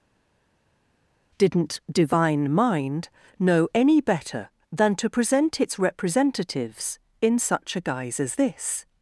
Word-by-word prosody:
Didn't 175 Hz, -7 st, +1 dB
Divine 155 Hz, -3 st, +2 dB
Mind 160 Hz, -, 0 dB, 0.3 s
know 175 Hz, -3 st, +4 dB
any 285 Hz, +7 st, +6 dB
better -, -, -4 dB, 0.2 s
than 215 Hz, -1 st, +2 dB
to 225 Hz, +5 st, -2 dB
present 270 Hz, +6 st, +1 dB
its 240 Hz, -, -1 dB
representatives 185 Hz, -, -2 dB, 0.2 s
in 230 Hz, +2 st, +3 dB
such 220 Hz, -, -2 dB
a -, -, -3 dB
guise 130 Hz, -7 st, -5 dB
as 140 Hz, -3 st, -3 dB
this? 455 Hz, -, -2 dB
185 Hz, 115 wpm, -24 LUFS, 155-240 Hz, 0.3 s, any